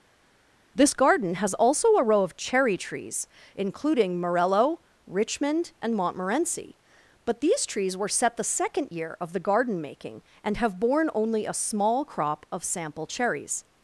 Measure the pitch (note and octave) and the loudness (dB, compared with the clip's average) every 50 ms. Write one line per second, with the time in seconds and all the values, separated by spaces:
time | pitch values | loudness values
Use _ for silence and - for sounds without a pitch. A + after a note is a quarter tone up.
0 | _ _ _ _ _ _ _ _ _ _ _ _ _ _ _ F#3+ C#4 C#4 - - | _ _ _ _ _ _ _ _ _ _ _ _ _ _ _ 4 4 4 6 4
1 | C4 D4 F#4+ E4+ G3+ E3 F3+ D#3+ G#3 F#3 F#3 - A3+ A#3 D4 - - A#4 G#4+ F#4+ | 4 4 4 4 2 -2 -2 -2 -2 -4 2 4 4 4 4 4 4 6 6 6
2 | C4+ G#3+ G#3+ G#3 F#3+ E3 - - - - - B3+ C#4 A#3+ F#3 E3+ - - D#3 C3+ | 6 4 4 4 4 2 -2 -10 -6 0 2 2 4 2 0 -2 -4 -10 -10 -10
3 | G#2 A2 - - - _ _ - - - _ - G3 G3 F#3 - - D4+ D#4 B3 | -10 -8 -8 -8 -8 _ _ -20 -20 -16 _ -6 -4 -4 -4 -2 0 2 4 4
4 | G#3 F#3 F3+ F3 F3 F3 F3 F3 F3 F#3 F#3+ G3+ A#3+ D4 E4+ - _ _ _ _ | 2 2 2 -2 0 0 2 2 2 4 4 4 4 2 2 -4 _ _ _ _
5 | _ - D#3+ F#3+ A3 - - - D4 C#4+ D4+ E4 E4+ - _ _ - A3+ A#3 G3+ | _ -6 -2 -2 -2 -2 -2 -4 -2 0 0 -2 -2 -4 _ _ -4 -2 0 0
6 | F3 E3+ - F3+ F#3 F#3+ A3 D4 E4+ - - - - - - _ _ _ _ _ | 0 -2 -2 -4 -2 -2 0 0 0 -2 -4 -8 -10 -14 -20 _ _ _ _ _
7 | _ _ _ _ _ - A3+ A#3 - E4 A#4+ D5 - - - A3 G3 F#3 F#3 F#3 | _ _ _ _ _ -4 -4 0 2 2 2 2 0 -4 -4 -2 -2 -2 -2 -4
8 | G#3 F#3+ - - B3 A#3 - - G3+ - - - F4 A4 - F#4 D4 - E3+ E3 | -4 -2 0 0 0 0 0 -2 -6 -4 -2 -2 -2 -2 -2 -4 -4 -4 -6 -8
9 | D#3+ D#3+ - _ F3 E3 E3+ F#3+ E3 G#3 G3 A3+ C4+ B3 G3+ E3+ D3+ C3 A#2+ _ | -8 -8 -8 _ -10 -6 -6 -4 -2 2 2 2 2 0 -2 -4 -4 -8 -12 _
10 | - A2+ A2 G#2+ _ _ _ - - G#3+ G#3 G#3 A#3 A3+ F#3 F3+ A3+ A#3 C4+ D#4 | -12 -12 -12 -14 _ _ _ -8 -4 -4 -2 0 0 -2 0 0 0 2 2 2
11 | D#4+ D#4 - A3 A3 A3+ A3+ G#3+ - - E3+ - - - - G#3 G3+ G#3+ A#3 C4 | 0 0 0 -2 -2 0 0 -2 -2 -4 -4 -4 -4 -4 -2 0 2 2 2 0
12 | D4 - - - D#3 D3 D3+ _ - _ - F3+ - - - F#3 E3 D3+ D3 D#3+ | -2 -4 -4 -4 -2 -2 -2 _ -8 _ -10 -8 -6 -6 -6 -6 -6 -8 -8 -8
13 | D#3+ - - - B3 A#3 E3 C#3+ - - - - - _ _ _ | -10 -8 -4 -2 0 0 0 -4 -4 -8 -8 -8 -8 _ _ _